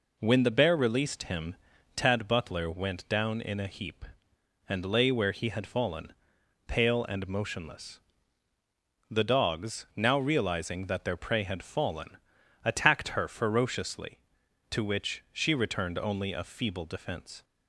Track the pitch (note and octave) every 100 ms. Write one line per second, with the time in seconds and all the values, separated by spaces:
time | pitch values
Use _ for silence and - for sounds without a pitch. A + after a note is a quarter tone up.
0 | _ _ G#2+ B2+ B2 A2+ D#3 E3+ A#2+ A#2+
1 | C#3+ - - F2 E2 - _ _ _ -
2 | C3 B2 G2+ A#2+ - F2 E2 F2 G2 F2+
3 | - G#2+ A2 A2 A2+ G2+ G2 - F#2 -
4 | - - _ _ _ _ - F#2+ F#2 A2
5 | C3 B2 G2 - A#2 G#2+ G2 B2 A#2 D#2
6 | - _ _ _ _ _ - - A#2 A#2+
7 | A#2 G2 F#2 G2 G#2 - D#2+ - - -
8 | _ _ _ _ _ _ _ _ _ _
9 | _ A2 G#2+ C3+ G2 D#2+ A2 - - -
10 | A2+ C#3 C3+ D#3 F#2+ E2+ D#2+ F2+ F#2 F#2
11 | - F2 - A2+ F#2 F#2+ - - C#3 D#2
12 | - - _ _ _ _ A#2 - D3+ D3
13 | - - E2+ - A2+ A2 B2 - F#2 -
14 | E2 - _ _ _ _ _ - G#2 G2+
15 | - - _ - - D3 G#2+ - F2+ E2+
16 | G#2+ G2+ G2 D#2 - - A#2+ F2+ D#2+ F#2
17 | - F2 - - _ _